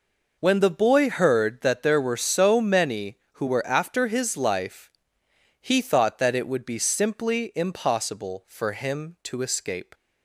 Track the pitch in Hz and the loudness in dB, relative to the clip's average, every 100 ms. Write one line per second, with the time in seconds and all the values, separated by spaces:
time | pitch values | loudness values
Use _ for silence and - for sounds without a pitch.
0 | _ _ _ _ 175 196 190 156 220 277 | _ _ _ _ 2 4 2 4 4 4
1 | 277 - 175 117 110 123 135 123 151 151 | 2 2 4 4 2 0 -2 0 2 2
2 | 127 120 - - 190 233 214 190 160 107 | 0 -4 -4 2 4 4 2 2 2 -2
3 | 101 - _ _ 135 127 - 131 180 254 | -8 -12 _ _ -2 -2 0 -2 0 -4
4 | 247 233 247 - 123 98 95 - - _ | -2 -2 -4 -2 0 0 -4 -12 -20 _
5 | _ _ _ _ _ _ - 254 240 139 | _ _ _ _ _ _ -2 -2 2 2
6 | 110 - 127 123 120 131 120 117 - - | 2 0 -2 0 -4 -8 -6 -4 -4 -2
7 | 214 214 226 233 233 - 180 175 139 117 | -2 -2 -4 -4 -4 -4 -6 -2 -2 -2
8 | - 104 98 92 _ - 107 104 135 143 | -4 -8 -10 -10 _ -6 -6 -4 -6 -6
9 | 156 170 - 123 127 - - 90 - _ | -10 -14 -10 -8 -6 -6 -6 -8 -10 _
10 | _ _ | _ _